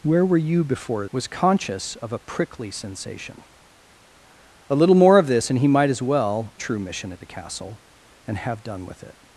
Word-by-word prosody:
"Where 170 +3 +3
were 180 -2 +3
you 165 +1 0
before 125 -7 -5
was 130 -1 -5
conscious 175 - -1
of - - -12
a - - -5
prickly 100 - -7
sensation. 95 -1 -12 1.2
A 140 - 0
little 170 +5 +6
more 185 +2 +9
of 190 - +4
this 120 -1 0
and 130 -2 0
he 145 - +3
might 140 0 +4
as 130 -2 -3
well 115 -5 -2
true 110 -4 -6
mission 95 +1 -9
at 90 - -17
the - - -20
castle - - -13 0.4
and - - -7
have 115 -2 -7
done 95 -6 -12
with - - -18
it. - - -20
130 Hz, 190 wpm, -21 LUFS, 105-160 Hz, 1.2 s, more